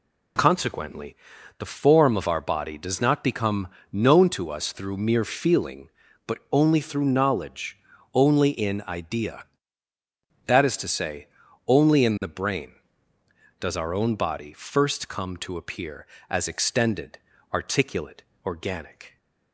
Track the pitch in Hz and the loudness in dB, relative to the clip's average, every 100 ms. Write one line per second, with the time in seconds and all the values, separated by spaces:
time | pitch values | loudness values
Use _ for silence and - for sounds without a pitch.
0 | _ _ _ - 151 185 - - 78 73 | _ _ _ 0 2 2 -4 -6 -10 -10
1 | 71 _ - - - _ 101 - 143 160 | -14 _ -20 -20 -20 _ -14 0 6 6
2 | 143 107 87 82 71 78 76 76 90 95 | 6 4 0 -2 -2 -4 -4 -8 -8 0
3 | 123 143 135 - 110 101 92 - _ 98 | 0 0 -2 -2 -2 -2 -4 -12 _ 0
4 | 123 160 185 - 80 76 - - 98 98 | 6 6 6 0 -6 -6 -8 -8 -8 -4
5 | 110 117 104 - 170 165 76 67 67 _ | 0 0 -2 -4 0 2 0 -12 -20 _
6 | _ _ - - _ 139 156 160 143 143 | _ _ -8 -8 _ 4 4 2 0 -2
7 | 143 131 139 113 73 - - - _ - | 0 2 2 0 -4 -10 -14 -14 _ -20
8 | _ 123 143 147 143 - 101 101 98 87 | _ 2 4 6 2 2 -2 -2 -6 -10
9 | 82 117 101 64 - _ _ _ _ _ | -6 -4 -4 -8 -20 _ _ _ _ _
10 | _ _ _ _ - 123 139 - 98 - | _ _ _ _ 2 4 4 -2 -6 -6
11 | 82 73 - _ _ _ - 135 151 151 | -6 -8 -16 _ _ _ 2 4 6 4
12 | 117 104 92 85 101 92 65 _ _ _ | 4 2 -4 -4 -4 -4 -8 _ _ _
13 | _ _ _ _ _ _ 92 85 82 92 | _ _ _ _ _ _ -6 -4 -4 -2
14 | 117 104 85 73 73 - - 143 143 - | 0 0 -4 -4 -10 -18 -2 0 2 -2
15 | - - 92 90 - 87 - - 82 71 | -8 -8 -6 -8 -8 -8 -8 -10 -10 -12
16 | - - _ 92 - - - 123 117 92 | -18 -20 _ -4 -4 -4 -2 0 0 -2
17 | 67 - _ _ _ 90 - - - 92 | -8 -18 _ _ _ -6 -2 -2 -2 -4
18 | 71 - _ _ 95 82 101 90 73 _ | -8 -16 _ _ -8 -6 -8 -8 -12 _
19 | - _ _ _ _ | -20 _ _ _ _